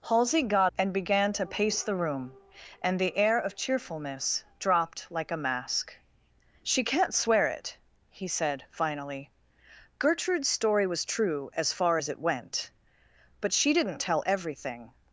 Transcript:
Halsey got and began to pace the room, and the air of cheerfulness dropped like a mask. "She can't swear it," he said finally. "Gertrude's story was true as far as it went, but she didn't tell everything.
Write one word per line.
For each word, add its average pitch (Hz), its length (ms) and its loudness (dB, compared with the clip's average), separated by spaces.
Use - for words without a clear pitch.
Halsey 240 380 4
got 196 360 4
and 190 160 2
began 196 400 2
to 208 140 -2
pace 214 340 0
the 202 140 -2
room, 139 420 -2
and 185 160 0
the 185 180 0
air 220 220 4
of 190 160 -4
cheerfulness 151 880 -4
dropped 170 500 2
like 165 220 -4
a 165 60 0
mask. 131 580 -4
"She - 220 -2
can't 320 280 0
swear 214 360 4
it," - 280 -6
he - 200 -8
said 156 420 -2
finally. 143 600 -4
"Gertrude's 330 500 0
story 208 380 2
was 175 200 -2
true 151 500 0
as 156 180 -2
far 170 240 2
as 151 140 -2
it 147 100 -6
went, - 540 -4
but 202 120 0
she - 200 2
didn't 240 260 0
tell 160 280 -2
everything. 143 680 -4